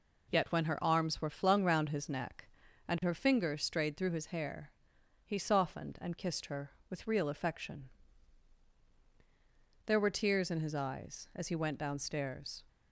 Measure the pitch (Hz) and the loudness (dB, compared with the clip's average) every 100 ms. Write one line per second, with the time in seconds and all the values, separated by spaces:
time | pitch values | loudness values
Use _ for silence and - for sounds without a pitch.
0 | _ _ _ 170 - 165 160 156 165 160 | _ _ _ 0 2 2 2 0 4 4
1 | 160 - 156 - 185 202 185 160 151 147 | 2 -2 -4 0 4 6 6 4 2 -2
2 | - 135 123 - - - - - - 170 | -2 -4 -4 -10 -20 -20 -20 -16 -4 0
3 | 175 170 269 262 170 147 - 165 151 147 | 0 2 4 4 2 -2 -2 0 0 0
4 | 185 165 156 170 156 - 151 _ _ _ | -2 -2 -4 -4 -4 -6 -12 _ _ _
5 | _ _ _ 202 - 202 180 - 147 139 | _ _ _ -4 4 4 4 -4 -10 -6
6 | 175 170 180 - - 143 143 - _ 185 | -6 -4 -4 -4 -6 -8 -8 -16 _ -8
7 | - 220 147 147 170 - - 147 131 - | -2 0 0 0 -4 -4 -10 -12 -14 -20
8 | - - - - _ - _ _ _ _ | -20 -20 -20 -20 _ -20 _ _ _ _
9 | _ _ _ _ _ - _ _ - 214 | _ _ _ _ _ -20 _ _ 2 4
10 | 202 - 208 196 180 165 156 151 135 139 | 4 2 2 2 2 0 0 0 -2 -4
11 | - - - - - 165 156 135 147 143 | -10 -14 -12 -8 -4 0 0 0 -2 -4
12 | - 151 135 131 139 - - _ _ | -4 -4 -4 -6 -10 -12 -16 _ _